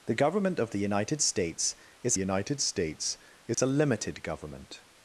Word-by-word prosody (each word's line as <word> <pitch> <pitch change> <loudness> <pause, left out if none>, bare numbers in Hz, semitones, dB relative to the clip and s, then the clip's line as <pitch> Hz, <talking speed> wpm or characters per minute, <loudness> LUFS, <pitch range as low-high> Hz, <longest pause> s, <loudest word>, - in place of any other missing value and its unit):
The 115 - 0
Government 180 - +2
of 115 -1 -1
the 100 - -3
United 105 +9 -1
States 85 - +2 0.3
is - - +3
United 95 +9 -2
States 80 - 0 0.3
is 115 +2 0
a 130 - +4
limited 135 -5 +1
Government. 70 -3 -10
115 Hz, 155 wpm, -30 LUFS, 95-145 Hz, 0.3 s, a